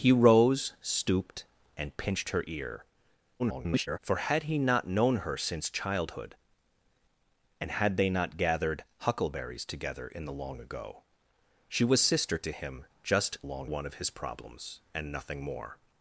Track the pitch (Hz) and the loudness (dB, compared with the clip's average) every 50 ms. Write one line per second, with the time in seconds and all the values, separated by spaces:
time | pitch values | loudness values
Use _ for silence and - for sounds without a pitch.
0 | - 127 127 123 117 117 113 113 117 127 135 135 - - - _ - - - - | 8 8 8 10 10 10 12 10 8 6 4 0 -2 -8 -10 _ -6 -4 -4 -2
1 | - - 92 92 - - _ - - _ _ _ _ _ _ - 73 73 _ - | 2 2 2 2 0 -2 _ -16 -16 _ _ _ _ _ _ -10 -10 -8 _ -6
2 | - - 95 - - - - 87 - - - 73 67 120 - - - _ _ _ | -4 -2 -2 -2 -4 -2 -4 -4 -4 -4 -8 -8 -8 -8 -10 -12 -14 _ _ _
3 | _ _ _ _ _ _ _ _ 127 113 82 - 82 85 82 - - - - - | _ _ _ _ _ _ _ _ -2 -2 -2 -2 -2 0 0 0 0 -2 -6 -6
4 | _ - 95 - - - 147 160 160 147 160 147 135 127 123 120 - 90 90 104 | _ -2 -2 -2 0 0 0 0 0 -2 0 0 2 2 2 2 0 0 2 4
5 | 117 131 127 101 87 85 69 - - - 87 80 - - - - - 98 98 92 | 4 4 2 2 -2 -4 -4 -4 -4 -4 -4 -4 -6 -6 -6 -4 -4 -2 -2 -2
6 | 82 80 - - 55 - - _ _ _ _ _ _ _ _ _ _ _ _ _ | -2 -4 -6 -10 -10 -12 -14 _ _ _ _ _ _ _ _ _ _ _ _ _
7 | _ _ _ _ _ _ _ _ _ _ _ _ 76 80 - - 104 104 95 92 | _ _ _ _ _ _ _ _ _ _ _ _ -8 -6 -2 0 0 0 2 2
8 | 98 95 92 92 87 - 78 80 90 82 82 78 85 80 78 76 - _ _ _ | 2 2 2 0 -2 -2 -2 -2 0 0 2 2 0 -2 -2 -4 -8 _ _ _
9 | - - - - 98 78 71 69 62 62 62 58 - - - 71 71 69 67 65 | -2 -2 0 0 -2 -2 -2 -6 -8 -8 -10 -12 -10 -10 -10 -6 -6 -8 -6 -8
10 | 62 - - 85 80 71 69 69 69 67 135 117 117 - - 127 107 104 - - | -10 -10 -10 -8 -8 -8 -8 -8 -8 -10 -10 -12 -12 -10 -10 -10 -10 -10 -12 -16
11 | _ _ _ _ _ _ _ _ _ _ _ _ _ _ - - 120 117 131 123 | _ _ _ _ _ _ _ _ _ _ _ _ _ _ 0 0 4 4 6 4
12 | - - 165 156 - - 85 80 - 78 73 - 73 71 67 78 - _ _ _ | 4 2 2 0 0 -2 -4 -4 -4 -6 -8 -6 -8 -10 -10 -12 -16 _ _ _
13 | - - 98 98 - - - - - 69 69 67 67 67 73 73 73 71 - - | 0 2 2 2 2 -2 -6 -10 -10 -10 -8 -8 -6 -6 -6 -6 -6 -8 -8 -6
14 | - - _ - - 64 58 - 57 58 60 - - - - - _ _ - 80 | -8 -8 _ -6 -8 -8 -8 -10 -14 -16 -16 -14 -14 -16 -16 -16 _ _ -8 -8
15 | 76 73 71 69 - - 73 69 69 71 65 60 55 55 - _ _ _ _ _ | -6 -6 -8 -8 -8 -8 -8 -6 -6 -6 -6 -8 -10 -12 -16 _ _ _ _ _